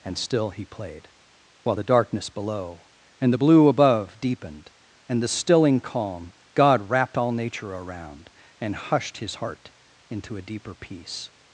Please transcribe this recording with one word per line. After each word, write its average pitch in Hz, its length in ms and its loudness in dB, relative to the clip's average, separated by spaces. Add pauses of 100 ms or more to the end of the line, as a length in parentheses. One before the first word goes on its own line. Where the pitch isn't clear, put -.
And 90 140 -8
still 110 320 -2
He 95 160 -12
played, 78 440 -16 (540)
while 113 120 0
the 101 100 -4
darkness 117 460 2
below 101 540 -8 (380)
and 123 120 4
the 123 40 2
blue 151 320 8
above 123 540 4
deepened, 87 500 -8 (380)
and 117 140 0
the 120 40 -2
stilling 151 540 4
calm 90 520 -8 (220)
God 131 340 4
wrapped 127 280 -2
all 120 140 -2
nature 117 420 -6
around, 87 560 -12 (300)
and 107 160 -4
hushed - 420 -4
His - 180 -10
heart - 380 -12 (380)
into 104 280 -10
a 95 60 -12
deeper 107 320 -12
peace. - 560 -14 (220)